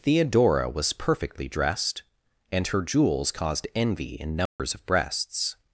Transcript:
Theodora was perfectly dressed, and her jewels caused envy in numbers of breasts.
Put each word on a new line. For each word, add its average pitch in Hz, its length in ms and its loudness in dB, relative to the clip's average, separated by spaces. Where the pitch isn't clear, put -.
Theodora 117 640 4
was 73 260 -2
perfectly - 540 -4
dressed, - 540 -2
and 92 160 0
her 98 140 0
jewels 85 500 2
caused 78 440 -4
envy 95 400 -2
in 78 200 -6
numbers 80 380 -4
of - 140 -10
breasts. - 720 -2